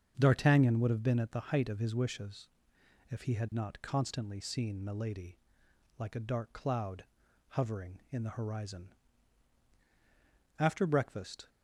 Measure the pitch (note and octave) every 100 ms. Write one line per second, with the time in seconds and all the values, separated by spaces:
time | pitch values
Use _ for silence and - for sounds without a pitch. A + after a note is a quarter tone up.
0 | _ - C#3 B2 D3 C#3+ B2+ A#2 A#2+ A2+
1 | A#2+ A#2+ A2+ A#2 - D3 A#2 G#2 A2+ A2+
2 | B2+ - G2+ G#2 - _ _ _ _ _
3 | _ A#2+ - A2 A2+ A2+ G#2 - - C#3
4 | C3 - G#2 G2+ - - A2+ G2 G2+ G2+
5 | A2+ G2 F2 - _ _ _ _ _ -
6 | A2+ A#2+ A2 B2 A2+ - C#3+ B2 G2+ F#2
7 | - _ _ _ _ - A#2 G#2 F2+ F#2+
8 | _ B2 A2 A#2 A2 G#2+ G2+ F#2+ F#2 _
9 | _ _ _ _ _ _ _ _ _ _
10 | _ _ _ _ _ - D#3 - F3+ D3
11 | B2 G#2 F#2+ - - _